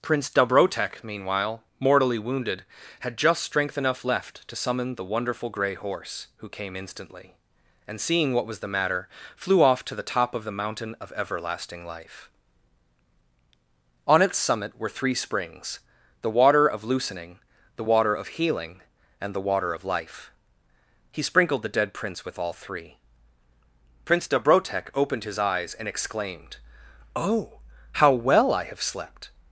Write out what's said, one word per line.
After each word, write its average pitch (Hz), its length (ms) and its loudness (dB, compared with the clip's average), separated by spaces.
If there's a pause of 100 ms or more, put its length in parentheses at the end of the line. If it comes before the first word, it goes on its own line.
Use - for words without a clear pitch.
Prince 147 300 0
Dobrotek 127 720 4
meanwhile, 101 600 -2 (160)
mortally 135 380 4
wounded, 110 460 -4 (380)
had 123 160 -6
just 165 260 2
strength 147 340 -2
enough 135 260 -2
left - 440 -4
to - 80 -14
summon 127 400 -4
the 98 100 -8
Wonderful 117 460 -4
Grey 98 240 -2
Horse, 92 520 -8 (100)
who 104 120 -14
came 98 260 -10
instantly; 92 600 -14 (520)
and 107 140 -10
seeing 165 320 0
what 120 140 0
was 110 140 -8
the 104 60 -6
matter, 95 400 -2 (280)
flew 185 260 4
off 131 240 6
to - 80 -8
the 104 80 -6
top 123 320 0
of 110 100 -4
the 107 80 -6
mountain 107 480 -6
of 101 140 -14
Everlasting 87 720 -6
Life. 82 460 -14 (1800)
On 160 160 8
its 196 160 0
summit 110 400 -2
were 113 100 -4
three 131 240 -2
springs 85 680 -6 (420)
the 113 80 0
Water 143 340 8
of 107 180 0
Loosening, 98 540 -4 (380)
the 117 80 -8
Water 110 320 4
of - 140 -6
Healing, 92 520 -4 (400)
and 101 140 -6
the 98 60 -2
Water 95 340 2
of 82 120 -6
Life. 87 460 -4 (800)
He 151 140 -4
sprinkled 151 400 2
the 110 40 -8
dead 104 240 -2
prince - 320 -12
with - 140 -12
all 87 160 -6
three; 82 460 -14 (1040)
Prince 170 220 2
Dobrotek 131 680 4
opened 139 300 0
his 104 160 -4
eyes, 92 340 0
and 110 140 -8
exclaimed: 98 680 -6 (580)
"Oh! 190 460 -2 (320)
how 147 200 8
well 139 400 4
I 90 120 -2
have - 180 -10
slept!" - 480 -10 (200)